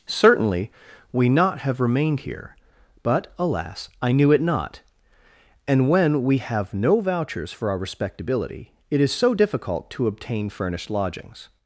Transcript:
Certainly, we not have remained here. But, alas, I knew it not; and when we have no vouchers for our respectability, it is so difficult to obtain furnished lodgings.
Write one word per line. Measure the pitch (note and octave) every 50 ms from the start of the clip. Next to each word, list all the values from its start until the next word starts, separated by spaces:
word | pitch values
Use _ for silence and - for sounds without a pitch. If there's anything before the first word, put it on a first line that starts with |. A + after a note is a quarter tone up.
| _
Certainly, | - - - - A3 A#3+ - A2+ G#2+ F#2 F2 G2+ - _ - - - - - _ _
we | - B2 B2 B2
not | C3 D#3 F3+ F#3+ - C3+
have | - C#3 B2+ C3
remained | B2+ A#2 A#2+ C3+ D3+ D#3 D3 C3+
here. | - - - - - - - _ _ _ _ _ _ _ _ _ _
But, | A2+ B2+ E3+ - - - -
alas, | F3+ F3 A#2+ E2 E2 F2 G2 - - - _ _
I | - B2
knew | B2+ C#3 C#3+ C#3+
it | D3 D3
not; | D#3 E3+ D#3+ - C#2+ - - - _ _ _ _ _ _ _ _ _ _ _ _ _ _ _ _ _
and | - C#3 C3 C3 C3
when | E3 F#3+ F3+ D3+ D3+ C#3+ B2
we | C3+ C3+ B2+
have | - - A#2 G#2+ G2+ - -
no | G2 G#2 C#3 G3 A#3
vouchers | G3+ F#3+ F3+ F3 D#3 - - - D#2 -
for | - - - G#2
our | G2 F2+
respectability, | F#2+ - - _ G2+ F2+ - - F#2 A#2 C3 A#2 F2+ - - - - _ _ _ _ _
it | D3 C#3
is | C#3+ C3+
so | - - B3 B3
difficult | A#3+ F3+ G#3 G3+ - B2 - - F2 D2+ - _
to | - - B2+
obtain | A2 G2+ - - - A#2+ G#2+ G#2 G2+
furnished | - - G2 F2+ F2 E2+ - -
lodgings. | G#2+ G2+ G2 F2+ E2+ - - - A2+ - - - _ _ _